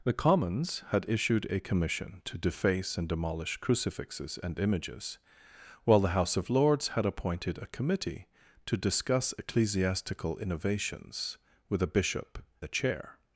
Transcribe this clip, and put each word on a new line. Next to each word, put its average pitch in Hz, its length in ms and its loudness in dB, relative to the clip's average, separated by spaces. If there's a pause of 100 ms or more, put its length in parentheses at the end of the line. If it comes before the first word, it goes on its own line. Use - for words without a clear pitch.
The 123 100 2
Commons 147 640 2 (100)
had 98 180 2
issued 110 440 2
a 95 80 0
commission - 640 -2
to - 140 -8
deface 92 580 0
and 85 100 -2
demolish 82 500 -2
crucifixes - 800 -2
and 87 180 -4
images, - 640 -2 (640)
while 110 160 8
the 98 100 4
House 90 280 2
of 90 120 -2
Lords 139 400 4
had - 160 -2
appointed 90 540 -2
a - 80 -10
committee - 600 -4 (380)
to - 120 0
discuss 123 600 0
ecclesiastical 95 1040 0
innovations - 960 -4 (320)
with 92 140 2
a 87 40 2
bishop - 560 0 (160)
the - 80 -10
chair. - 500 -4 (180)